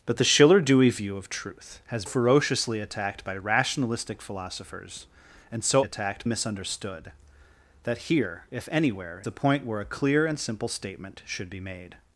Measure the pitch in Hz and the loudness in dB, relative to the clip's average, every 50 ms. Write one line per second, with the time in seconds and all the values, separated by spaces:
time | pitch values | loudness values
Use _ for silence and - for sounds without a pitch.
0 | _ - 120 - 127 - - - 147 151 185 202 156 131 135 131 131 123 107 - | _ -4 0 2 4 4 8 8 10 10 10 6 6 6 6 8 8 6 4 2
1 | 104 98 98 98 92 - - - - 101 92 - - - - - _ - 120 113 | -6 -6 -6 -8 -10 -10 -12 -10 -10 -12 -14 -14 -20 -20 -20 -20 _ -8 -8 -8
2 | 95 - - 131 117 120 135 147 147 - 135 - - - 113 107 104 - - 110 | -6 -2 0 2 6 8 6 6 6 4 0 -2 0 -2 -4 -4 -6 -6 -6 -4
3 | 101 101 - - - 98 95 98 95 104 110 123 139 - - 151 131 113 117 113 | -4 -4 -6 -6 -10 -8 -8 -6 -2 2 2 4 2 2 -2 -2 -2 -2 -2 -4
4 | - - 107 - - - 104 95 92 92 - - 98 - - 92 90 95 - - | -6 -8 -10 -10 -10 -10 -8 -8 -8 -10 -10 -12 -12 -12 -12 -14 -14 -14 -16 -18
5 | - _ _ - - - - - - - 117 113 - - - 135 135 104 - - | -18 _ _ -20 -20 -20 -20 -20 -16 -10 -8 -4 -2 2 4 4 2 2 -4 -4
6 | 104 98 104 - - 117 113 - - 113 104 98 95 - - - - 101 92 80 | -4 -4 -4 -2 -2 -2 -2 -2 -2 -4 -6 -6 -6 -8 -10 -8 -8 -10 -10 -10
7 | 76 - - _ - - _ - - _ - _ _ _ _ _ _ 117 120 - | -14 -18 -20 _ -20 -20 _ -20 -20 _ -20 _ _ _ _ _ _ -4 -4 -4
8 | - - 165 151 110 90 85 - - _ 131 120 - - - 156 160 135 101 95 | 0 2 2 2 2 2 -4 -10 -14 _ -10 -10 -8 -2 0 2 2 2 0 -2
9 | 90 85 85 92 101 117 - - - 139 139 143 135 120 110 104 101 - - - | -10 -12 -12 -10 -10 -10 -6 0 0 2 2 0 -2 -4 -6 -6 -6 -8 -6 -2
10 | 143 139 143 151 156 160 151 - - - 110 101 120 113 - - - 101 92 - | 0 2 2 2 2 0 -2 -6 -6 -8 -6 -4 -6 -6 -6 -8 -8 -10 -10 -12
11 | 90 98 - - - - - - 101 87 101 95 92 98 92 90 90 85 - - | -14 -16 -16 -18 -14 -12 -10 -10 -8 -10 -10 -10 -10 -10 -12 -12 -14 -18 -20 -20
12 | _ _ _ | _ _ _